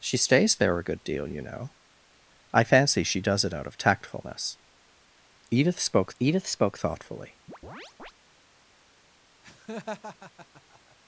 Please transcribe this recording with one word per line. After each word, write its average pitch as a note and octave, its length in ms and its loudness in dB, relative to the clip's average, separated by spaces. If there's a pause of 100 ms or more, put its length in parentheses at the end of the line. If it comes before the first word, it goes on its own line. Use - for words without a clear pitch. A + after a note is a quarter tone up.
She - 140 -2
stays D#3 380 6
there F2+ 240 2
a E2+ 40 -6
good - 200 -6
deal, C#2+ 240 -4
you D2 160 -8
know. - 300 -12 (760)
I A2+ 120 6
fancy C3+ 400 4
she F#2 180 -2
does G2+ 240 2
it F2 80 -4
out C#2+ 140 -8
of - 100 -14
tactfulness.' - 800 -2 (920)
Edith D3 280 2
spoke - 400 0
edith D#3 260 0
spoke - 300 -2
thoughtfully. - 640 -8 (3750)